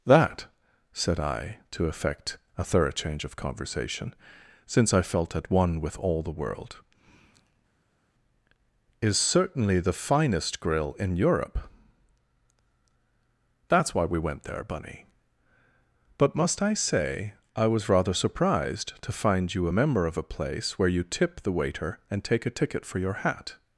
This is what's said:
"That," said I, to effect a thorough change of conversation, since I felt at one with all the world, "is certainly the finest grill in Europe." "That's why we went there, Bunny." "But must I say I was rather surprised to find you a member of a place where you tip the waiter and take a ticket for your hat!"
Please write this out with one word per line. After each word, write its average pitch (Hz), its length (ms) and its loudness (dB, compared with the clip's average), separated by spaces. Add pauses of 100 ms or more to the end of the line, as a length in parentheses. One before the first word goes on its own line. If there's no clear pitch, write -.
"That," 139 420 6 (460)
said - 260 -2
I, 71 400 -4 (120)
to - 140 -2
effect - 520 -4 (200)
a 87 60 -4
thorough 80 280 4
change 76 320 -6
of 71 120 -10
conversation, - 800 -6 (500)
since - 280 4
I 92 80 6
felt 85 340 -2
at 80 160 -4
one 87 280 2
with 78 200 -6
all 82 240 -2
the 78 160 -8
world, - 420 -8 (2250)
"is 104 160 4
certainly 113 600 2
the 87 140 2
finest 139 680 0
grill 78 360 0
in 92 200 -2
Europe." 113 540 0 (2000)
"That's 175 260 4
why 90 80 4
we 85 160 0
went 76 240 -4
there, - 220 -10
Bunny." - 400 -12 (1120)
"But 139 180 4
must 165 260 0
I 208 120 2
say 98 640 -2 (200)
I 110 120 2
was 110 220 2
rather 92 240 4
surprised 95 920 -2
to - 100 -6
find 92 400 0
you 90 160 0
a 85 40 0
member 107 360 2
of 80 100 -4
a 80 140 -6
place - 480 -6
where 92 100 4
you 90 140 2
tip - 380 -2
the 101 100 -2
waiter 78 480 -2 (100)
and 101 140 -4
take 117 240 0
a 120 80 -4
ticket - 320 -4
for - 100 -6
your 92 240 -4
hat!" - 360 -6 (220)